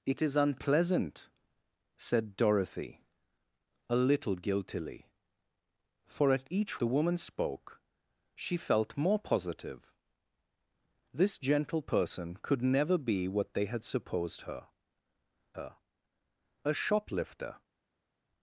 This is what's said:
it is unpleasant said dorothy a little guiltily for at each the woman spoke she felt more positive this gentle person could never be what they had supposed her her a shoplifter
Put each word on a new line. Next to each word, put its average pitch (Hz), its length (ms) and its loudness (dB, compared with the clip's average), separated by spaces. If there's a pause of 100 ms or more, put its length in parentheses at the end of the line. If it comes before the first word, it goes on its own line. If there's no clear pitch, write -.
it 131 160 -2
is 143 160 2
unpleasant 147 920 2 (680)
said 110 400 0
dorothy 98 680 2 (840)
a 120 80 2
little 127 400 2
guiltily 90 760 -4 (920)
for 139 260 0
at 131 180 0
each 202 300 -2
the 120 100 0
woman 160 300 2
spoke - 640 -4 (520)
she - 220 -4
felt 110 420 0
more 190 220 0
positive 85 720 -4 (1200)
this 170 260 0
gentle 147 440 0
person 90 600 0
could 131 200 0
never 143 360 2
be 104 300 0
what 98 260 -2
they 104 120 0
had 110 180 -6
supposed - 580 -4
her - 260 -10 (840)
her 73 240 -10 (880)
a 151 100 0
shoplifter 95 840 -4 (840)